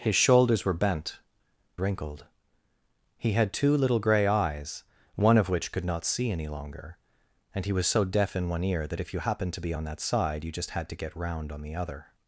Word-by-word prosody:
His 110 Hz, -4 st, +1 dB
shoulders 125 Hz, -3 st, +6 dB
were 95 Hz, -, +2 dB
bent, 90 Hz, -3 st, -2 dB, 0.6 s
wrinkled, 75 Hz, -6 st, -4 dB, 0.9 s
he 115 Hz, -3 st, -1 dB
had 110 Hz, -2 st, +2 dB
two 145 Hz, +6 st, +3 dB
little 130 Hz, -5 st, +3 dB
gray 105 Hz, -1 st, +4 dB
eyes, 80 Hz, -9 st, -1 dB, 0.3 s
one 110 Hz, +3 st, +6 dB
of 100 Hz, -4 st, +3 dB
which 90 Hz, -2 st, -2 dB
could 95 Hz, -, -3 dB
not 85 Hz, -2 st, -3 dB
see 125 Hz, -2 st, +1 dB
any 80 Hz, -5 st, -4 dB
longer, 75 Hz, +3 st, -10 dB, 0.6 s
and 100 Hz, -1 st, -4 dB
he 100 Hz, -, -1 dB
was 90 Hz, -2 st, 0 dB
so 105 Hz, +2 st, +4 dB
deaf 100 Hz, 0 st, 0 dB
in 90 Hz, -1 st, -2 dB
one 85 Hz, 0 st, -2 dB
ear 90 Hz, -5 st, -1 dB
that -, -, -5 dB
if -, -, -9 dB
you -, -, -2 dB
happened 90 Hz, -2 st, -3 dB
to -, -, -8 dB
be 85 Hz, -1 st, -4 dB
on 80 Hz, -1 st, -5 dB
that 75 Hz, -1 st, -8 dB
side 75 Hz, 0 st, -1 dB
you 80 Hz, -, -6 dB
just -, -, -5 dB
had -, -, -5 dB
to -, -, -8 dB
get 80 Hz, +2 st, -8 dB
round 80 Hz, -3 st, -5 dB
on 75 Hz, 0 st, -10 dB
the 75 Hz, +1 st, -9 dB
other. 85 Hz, 0 st, -7 dB
90 Hz, 220 wpm, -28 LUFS, 80-105 Hz, 0.9 s, shoulders